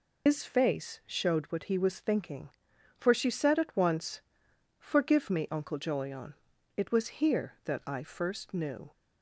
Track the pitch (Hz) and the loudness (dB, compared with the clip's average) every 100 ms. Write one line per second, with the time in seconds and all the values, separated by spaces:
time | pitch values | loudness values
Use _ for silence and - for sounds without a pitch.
0 | _ _ 285 294 - 247 247 160 - - | _ _ 2 2 -2 2 2 0 -8 -16
1 | - - 180 160 - 165 - 190 185 185 | -10 -4 0 0 -2 -8 -4 0 0 -2
2 | - 208 - 139 147 _ _ _ _ _ | -2 -2 -2 -12 -12 _ _ _ _ _
3 | 247 240 254 - 294 311 320 - 175 160 | 2 4 2 2 2 2 0 2 2 2
4 | - - _ _ _ _ _ _ - 294 | -4 -14 _ _ _ _ _ _ 2 2
5 | 285 302 - 175 156 156 151 143 160 143 | 4 2 2 -2 0 -4 -4 -6 -2 -4
6 | 135 135 135 - _ _ _ - 196 233 | -4 -8 -12 -16 _ _ _ -6 0 0
7 | 220 - 311 214 - - - 135 - 135 | 0 0 2 2 -2 -10 -6 -4 -4 -8
8 | 156 - 175 208 - 185 151 127 - _ | -8 -6 -4 -4 -8 -6 -4 -6 -14 _
9 | _ _ | _ _